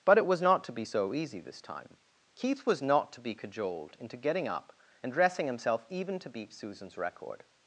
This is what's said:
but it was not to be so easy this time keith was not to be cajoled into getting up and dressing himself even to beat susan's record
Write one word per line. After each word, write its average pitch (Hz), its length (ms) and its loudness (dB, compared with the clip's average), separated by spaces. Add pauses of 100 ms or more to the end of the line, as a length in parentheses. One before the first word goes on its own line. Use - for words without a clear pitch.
but 202 140 10
it 220 80 4
was 175 160 2
not 180 240 6
to - 80 -12
be 113 140 -6
so 101 300 -2
easy 139 260 -6
this - 220 -16
time - 360 -14 (380)
keith 269 300 -2
was 170 160 0
not 139 320 2
to - 60 -18
be 120 140 -6
cajoled 95 680 -8
into 123 160 -12
getting 143 320 -2
up 82 260 -6 (280)
and 127 100 -6
dressing 180 360 2
himself 117 420 -2
even 185 300 -6
to 151 100 -14
beat 110 240 -10
susan's 101 440 -12
record 87 460 -8 (220)